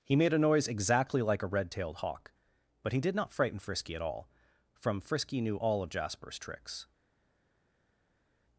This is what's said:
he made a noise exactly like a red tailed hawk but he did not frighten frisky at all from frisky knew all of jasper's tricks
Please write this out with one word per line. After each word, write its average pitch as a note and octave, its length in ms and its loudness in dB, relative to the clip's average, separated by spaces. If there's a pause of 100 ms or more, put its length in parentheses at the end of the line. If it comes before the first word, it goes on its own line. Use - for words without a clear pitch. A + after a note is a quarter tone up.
he C#3 120 2
made D#3+ 180 6
a D#3+ 60 4
noise D3+ 280 4
exactly A#2+ 540 2
like G#2+ 220 2
a G2 40 -2
red F#2+ 240 0
tailed E2+ 280 -6
hawk - 340 -6 (500)
but A2 100 -2
he C3 80 0
did F3+ 160 -2
not G#3 160 -4
frighten A2+ 280 -2
frisky F2+ 360 -6
at E2 60 -6
all C#2 260 -6 (460)
from G2+ 260 -2
frisky C#3 420 -4
knew G#2+ 160 0
all G#2+ 280 0
of E2+ 60 -6
jasper's - 500 -8
tricks - 480 -12 (1700)